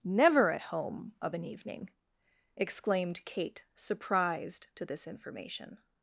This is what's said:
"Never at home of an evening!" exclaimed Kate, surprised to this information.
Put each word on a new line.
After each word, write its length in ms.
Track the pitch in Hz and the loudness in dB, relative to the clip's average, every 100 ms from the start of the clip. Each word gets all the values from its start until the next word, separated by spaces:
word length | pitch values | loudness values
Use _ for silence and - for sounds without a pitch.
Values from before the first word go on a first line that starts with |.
"Never 480 | 185 196 320 294 185 | 2 6 8 8 6
at 100 | 156 | 2
home 540 | - 165 147 - - _ | -2 -4 -4 -6 -12 _
of 160 | 160 | -6
an 100 | 170 | -4
evening!" 460 | 175 - - - 190 _ _ _ _ _ _ - | -8 -10 -10 -10 -12 _ _ _ _ _ _ -4
exclaimed 680 | 190 - 214 190 175 175 | -2 0 2 2 2 -4
Kate, 400 | - - 170 - _ | -6 -4 -4 -6 _
surprised 920 | - - 214 - 190 175 165 - - - | -12 -4 -4 2 4 4 0 -6 -8 -12
to 100 | - | -10
this 220 | - 147 165 | -6 -6 -6
information. 720 | - - 156 - - - - _ _ | -10 -10 -10 -10 -10 -12 -16 _ _